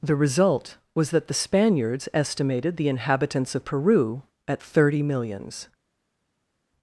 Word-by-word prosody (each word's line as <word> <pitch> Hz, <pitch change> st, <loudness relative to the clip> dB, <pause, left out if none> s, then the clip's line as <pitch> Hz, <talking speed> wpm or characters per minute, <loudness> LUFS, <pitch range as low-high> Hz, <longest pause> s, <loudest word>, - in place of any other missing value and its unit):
The 155 Hz, -1 st, +1 dB
result 150 Hz, +6 st, +2 dB, 0.2 s
was 160 Hz, -1 st, 0 dB
that 160 Hz, -2 st, +1 dB
the -, -, -5 dB
Spaniards 140 Hz, -, +1 dB
estimated 145 Hz, +1 st, -1 dB
the 150 Hz, -3 st, 0 dB
inhabitants 135 Hz, +1 st, -1 dB
of 135 Hz, -1 st, -5 dB
Peru 140 Hz, -, +1 dB, 0.2 s
at 140 Hz, -, -4 dB
thirty 150 Hz, -1 st, +2 dB
millions. 120 Hz, -9 st, -5 dB
145 Hz, 125 wpm, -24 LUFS, 135-160 Hz, 0.2 s, result